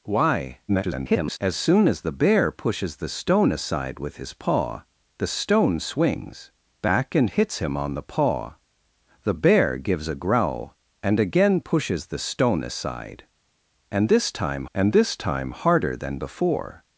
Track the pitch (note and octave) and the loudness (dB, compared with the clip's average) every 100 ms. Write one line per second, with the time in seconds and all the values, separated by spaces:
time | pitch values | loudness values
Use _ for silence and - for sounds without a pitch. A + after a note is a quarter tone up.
0 | - G#2 D#3 A2 C2 B1 - F#2+ F#2+ C2+ | -2 0 2 0 -4 -10 0 0 0 -4
1 | C2+ D3 D2+ - F#2+ F2 - G3 F#3+ E2+ | -2 0 0 -2 -2 0 4 6 4 2
2 | E2 C#2+ D#3 G#3+ F2 - A#2+ G#2 F#2 - | -4 0 2 4 2 -2 -4 -2 -6 -6
3 | D#2 - - G3 F3 D2+ - D2 C2 C2+ | -8 -6 0 4 4 0 -2 -4 -4 -6
4 | C#2+ - C2 - - C#3+ B1 A1+ _ _ | -8 -8 -14 -8 -2 0 -2 -6 _ _
5 | _ - G2 - - G#3+ D#3 E2 - - | _ -6 -6 -4 0 2 4 0 -4 0
6 | D#3+ - - - - _ _ _ G2 G2 | 0 0 -8 -16 -20 _ _ _ 0 0
7 | C3 D#3+ A2+ - G#3+ - D2+ C#2 C#2+ C#2 | 0 2 2 2 -2 -2 -2 -2 -2 -4
8 | - - C#3 C2+ A1 - _ _ _ _ | -6 -2 0 0 -6 -14 _ _ _ _
9 | _ _ G#2+ E2 E3 G#3 F2 C2 E2+ F2 | _ _ -4 2 4 4 4 0 -2 -2
10 | D2+ C#2+ F2 A#2+ F2 A#1+ B1+ _ _ _ | -2 -4 0 2 0 -4 -10 _ _ _
11 | G2+ G#2 G2 E3+ G3+ F#3 - D#3+ - E2+ | 0 2 2 4 4 2 0 -2 0 -4
12 | - D2 - - B2+ F2 B1 - D2+ A#1+ | -4 -8 -8 0 2 2 -2 -6 -8 -8
13 | G#1+ G#1 - _ _ _ _ _ _ G2+ | -12 -16 -20 _ _ _ _ _ _ 0
14 | G#2+ A#3 - - E2 C#2 C2+ - G2 G3 | 4 4 2 -4 -2 -2 -4 2 4 4
15 | A3+ - - C2+ C2 - E3+ E3 D#2+ B1+ | 2 -2 -2 -2 -4 -2 2 2 0 -4
16 | C#2 C#2 C#2+ - F3+ D#3 - - _ | -6 -6 -8 -4 -2 -2 -6 -14 _